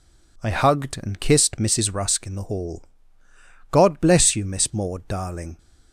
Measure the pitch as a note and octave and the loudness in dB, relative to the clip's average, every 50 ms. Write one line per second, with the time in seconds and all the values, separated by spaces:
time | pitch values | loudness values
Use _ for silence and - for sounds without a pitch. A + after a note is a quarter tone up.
0 | _ _ _ _ _ _ _ - - A2 - - - C#3 D3 C#3+ C#3 C3+ - - | _ _ _ _ _ _ _ -6 -4 -4 -2 2 2 2 2 2 -4 -8 -10 -10
1 | - G#2 G2 - - - D3 D3 - - - - A2 A2+ - - G#2+ G2+ G2 G2+ | -8 -8 -8 -2 2 4 4 4 4 0 0 -2 -2 0 0 -2 -2 -4 -4 -4
2 | G2 F#2+ - - - G2 F#2+ G2 G2+ - G#2 F#2+ F2+ E2+ E2 - - - _ _ | -2 -2 -2 -4 -4 -8 -10 -10 -8 -6 -6 -6 -6 -8 -10 -12 -16 -20 _ _
3 | _ _ _ _ _ - - - - - - - - - - C#3+ F#3 G3 D3+ - | _ _ _ _ _ -20 -20 -20 -20 -20 -20 -20 -12 0 4 6 6 6 4 2
4 | - D#3+ F3+ D#3+ - - - G#2+ G2+ F#2+ F#2+ F#2 - - - G#2+ G2+ F2+ F#2 F#2 | 4 4 6 6 4 2 2 0 -4 -6 -4 -4 -4 -4 -2 -4 -4 -4 -6 -8
5 | F2+ - G2+ F#2 F#2+ F2+ F2 F2 E2+ E2+ D#2+ _ _ _ _ _ _ _ | -8 -8 -8 -6 -6 -8 -8 -10 -10 -12 -14 _ _ _ _ _ _ _